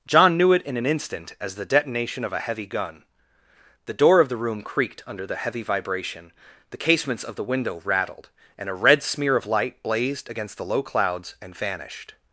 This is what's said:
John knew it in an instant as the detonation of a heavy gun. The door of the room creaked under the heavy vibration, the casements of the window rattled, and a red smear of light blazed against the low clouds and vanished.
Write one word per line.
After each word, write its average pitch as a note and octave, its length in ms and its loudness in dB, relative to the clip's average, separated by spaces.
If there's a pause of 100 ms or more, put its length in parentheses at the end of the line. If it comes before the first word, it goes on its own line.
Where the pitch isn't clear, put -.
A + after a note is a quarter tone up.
John E3+ 300 6
knew F3+ 160 6
it F3+ 100 2
in B2+ 140 -4
an A#2+ 80 -2
instant B2+ 540 -4
as F#2+ 160 -6
the G2+ 100 -6
detonation B2 580 0
of G2+ 100 -4
a F2+ 60 -2
heavy A2 260 -6
gun. F#2+ 380 -6 (840)
The A#2 80 -8
door D#3+ 260 8
of C#3+ 100 6
the A#2+ 80 -2
room A2 240 -4
creaked - 460 -4
under G2 180 -8
the F#2+ 100 -6
heavy A#2 280 -6
vibration, F#2 680 -4 (380)
the - 80 -12
casements D3+ 460 0
of A2+ 120 -8
the A2+ 80 -6
window A2 400 -4
rattled, F#2+ 460 -2 (280)
and G2 120 -8
a F#2+ 40 -6
red B2+ 300 6
smear C#3+ 320 -2
of A2+ 100 0
light G#2+ 380 -2
blazed B2 480 -4
against G#2+ 280 -8
the F#2 80 -6
low A2+ 180 0
clouds F#2 580 -2
and F#2 140 -16
vanished. - 600 -10 (180)